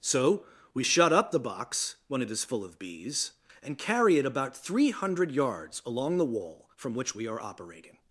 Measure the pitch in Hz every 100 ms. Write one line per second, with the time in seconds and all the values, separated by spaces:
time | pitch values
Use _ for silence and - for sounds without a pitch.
0 | - 135 135 202 - - _ 131 127 165
1 | 170 170 208 160 120 95 117 - - -
2 | _ 135 113 110 - 120 95 85 92 82
3 | 104 143 - _ _ - - 143 - 233
4 | 226 156 135 127 131 - - 214 285 214
5 | 196 175 175 135 135 90 80 - - 120
6 | 139 180 151 113 85 - _ _ 131 117
7 | 127 104 113 113 107 92 87 82 - _
8 | _